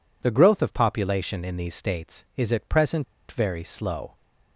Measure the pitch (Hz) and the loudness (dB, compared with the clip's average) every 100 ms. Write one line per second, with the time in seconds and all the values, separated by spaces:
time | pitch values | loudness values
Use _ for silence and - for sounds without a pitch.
0 | _ _ 127 113 185 214 117 - 113 - | _ _ -2 6 6 6 -2 2 0 2
1 | 98 98 - 95 90 90 87 - 107 87 | -2 -2 -2 -6 -6 -4 -4 -4 -4 -4
2 | 80 - _ - 110 110 _ 160 151 160 | -8 -14 _ -4 0 -2 _ 2 2 -2
3 | 131 _ - - 104 85 85 - 101 78 | -6 _ -12 -2 -2 -2 -8 -6 -4 -6
4 | - _ _ _ _ | -10 _ _ _ _